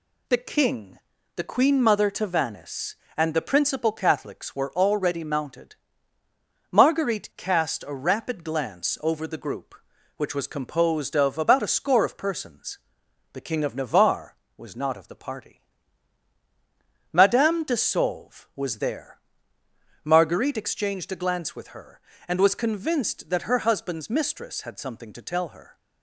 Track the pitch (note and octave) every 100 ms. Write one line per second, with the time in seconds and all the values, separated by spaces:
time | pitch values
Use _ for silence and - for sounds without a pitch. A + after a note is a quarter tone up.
0 | _ _ _ B3 - - C4 B2 G2 -
1 | _ _ _ - - - C4+ C#4 A#3 G3+
2 | G#3 G3+ G3+ E3+ B2+ F#2+ - - - -
3 | _ - E3 D#3+ - C#4+ C#4+ C#4 A3+ G#3+
4 | F#3 D3 A2 F#2+ - - C#3 F3 G3 G#3
5 | F3+ E3+ D#3 D3+ D3 C3 C3 - _ _
6 | _ _ _ _ _ _ _ - C#4 D#4+
7 | C4+ G#3+ - - F#3+ F3 D#3 - C#3 C#3
8 | C#3+ G#3+ A3+ G3 D#3+ D#3+ A#2+ F2+ - -
9 | D#3+ D#3 D#3 D3+ C#3+ G#2+ _ - _ _
10 | _ _ D3 C#3+ C3 D3 B2+ E3 E3+ D#3+
11 | C3+ D3+ C#3 C#3+ D#3 C4 G3 - - B3
12 | D3 - G3 F3 E2+ D2 - - _ _
13 | _ _ _ C3 - D#3+ D3 A#2 B2 D#3+
14 | G#3 F#2 D2+ _ _ - A2 A2+ C#3 A#2
15 | - A2 - C3 B2 _ _ _ _ _
16 | _ _ _ _ _ _ _ _ _ _
17 | _ E3 F#3+ A#3+ D4+ E4+ D#4 A#3+ - F#3
18 | C3 E2+ E2 - _ - C#3 G#2+ C3 G2
19 | - - _ _ _ _ _ _ _ _
20 | D3+ D#3+ D#3+ F3 C#4 A#3+ - - G3+ G3
21 | - F#3 F3+ F3+ E3 B2 - A2+ D2+ -
22 | _ - - F3+ G3 - A3+ G#3 A#3 E4+
23 | G#3+ - D#3 F3 - A#3+ A3 G#3 - E3
24 | D3 B3+ - - F2 - B2 G#2+ C3+ A2+
25 | A2 G#2 G#2+ F3 F3 G2+ - _ _ _